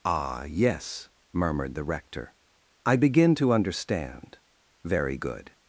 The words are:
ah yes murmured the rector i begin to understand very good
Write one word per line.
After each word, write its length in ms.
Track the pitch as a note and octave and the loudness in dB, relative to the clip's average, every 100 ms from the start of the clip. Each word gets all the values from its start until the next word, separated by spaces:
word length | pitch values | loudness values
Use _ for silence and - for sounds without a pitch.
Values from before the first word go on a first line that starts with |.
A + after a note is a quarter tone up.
ah 420 | F2+ E2 C#2 B1 | 0 -2 -2 -8
yes 640 | D2 D#2 A#2+ D#2 - - - _ _ | -6 0 0 0 -10 -14 -16 _ _
murmured 440 | F2 E2+ D2+ C2+ | -2 0 0 -4
the 80 | C2+ | -6
rector 500 | D2 D#2 _ - B1 _ _ _ _ _ - | -6 -6 _ -14 -14 _ _ _ _ _ 0
i 100 | B2+ | 4
begin 380 | C#3+ C#3 E3+ D#3 | 4 6 6 4
to 160 | C3 | 4
understand 840 | A2+ F#2+ - - F#2+ C2+ A#1+ - - _ _ _ _ | 4 2 -4 -4 -4 -4 -12 -20 -20 _ _ _ _
very 340 | E2+ F2 C#2 C2+ | -2 0 0 -4
good 340 | C2+ A1+ - _ | -6 -8 -14 _